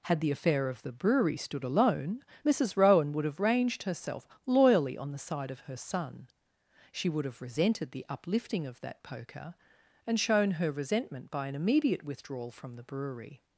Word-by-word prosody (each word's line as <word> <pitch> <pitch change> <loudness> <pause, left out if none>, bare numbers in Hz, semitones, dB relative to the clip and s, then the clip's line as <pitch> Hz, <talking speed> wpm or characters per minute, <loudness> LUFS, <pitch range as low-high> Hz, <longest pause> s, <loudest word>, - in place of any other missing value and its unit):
Had 170 -3 +1
the 155 -2 +1
affair 145 -2 +1
of 125 -3 -7
the - - -8
brewery 190 - +2
stood 140 -2 -7
alone, 205 - +2 0.2
Missus 280 -8 +2
Rowan 195 -7 +7
would 150 0 -2
have 155 +2 -4
ranged 240 +3 +2
herself 185 -4 -6 0.2
loyally 250 - +6
on 140 - -8
the 140 - -8
side 140 -3 -6
of 130 0 -10
her 135 -2 -12
son. 60 - -7 0.6
She 185 - -2
would 155 -3 -2
have 130 -3 -9
resented 160 - 0
the 130 - -10
uplifting 180 - -3
of 125 -2 -13
that - - -11
poker, 160 +7 -13 0.5
and 230 -1 +1
shown 210 -2 +4
her 170 -2 -1
resentment 145 - -4
by 140 -2 -4
an 140 - -7
immediate 245 - +2
withdrawal 135 -4 -9
from 120 +1 -14
the 120 - -14
brewery. 135 -1 -9
150 Hz, 180 wpm, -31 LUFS, 135-205 Hz, 0.6 s, Rowan